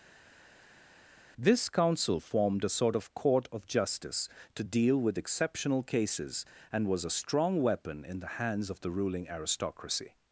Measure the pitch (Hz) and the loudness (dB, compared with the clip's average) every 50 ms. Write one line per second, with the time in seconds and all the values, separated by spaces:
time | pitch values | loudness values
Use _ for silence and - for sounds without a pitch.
0 | - - - - - - - - - - - - - - - - - - - - | -20 -20 -20 -20 -20 -20 -20 -20 -20 -20 -20 -20 -20 -20 -20 -20 -20 -20 -20 -20
1 | - - - - - - - - 120 170 240 240 - - - 185 170 170 170 - | -20 -20 -20 -20 -20 -20 -12 2 6 6 6 6 2 -2 2 4 4 4 4 2
2 | - - 92 78 - - - 110 104 101 101 98 101 98 - - 123 117 113 110 | 2 2 2 0 0 0 2 2 2 4 2 2 0 0 0 2 2 2 2 0
3 | - - _ - - 147 127 131 123 - - 110 - - - 120 98 - - - | -4 -6 _ 0 2 4 4 4 2 -2 -10 -10 -8 0 0 0 0 0 -4 -8
4 | - 69 - - - - - - - _ _ - 107 92 107 117 113 123 135 139 | -8 -8 -6 -8 -8 -8 -12 -20 -20 _ _ -8 -6 0 2 2 4 4 4 4
5 | 120 110 95 - - - - - 165 160 - - - 143 135 131 127 - - 120 | 2 0 0 -2 -6 -6 -2 -2 -2 -2 -2 -4 -2 0 0 0 0 0 0 0
6 | 107 104 - - 73 67 67 - - - - - - - - 110 107 95 95 90 | 0 0 -2 -6 -6 -8 -8 -10 -12 -12 -18 -20 -14 -6 -2 -2 0 2 0 0
7 | 85 82 - - - - - 147 160 180 190 170 131 117 98 - _ 82 76 76 | 0 -4 -4 -6 -4 0 0 2 2 2 2 2 4 2 2 0 _ -10 -10 -10
8 | 71 82 92 95 85 82 - - 117 117 107 101 104 95 92 - - 90 87 98 | -10 -10 -10 -8 -8 -10 -6 -4 -4 -2 -2 -2 -4 -4 -6 -6 -4 -4 -2 0
9 | 98 95 90 90 87 - 85 80 78 78 - - - 80 - - - 85 - - | 0 0 -2 -4 -6 -6 -8 -6 -4 -4 -2 -2 -2 -4 -4 -8 -8 -6 -6 -6
10 | - - _ _ _ _ | -6 -10 _ _ _ _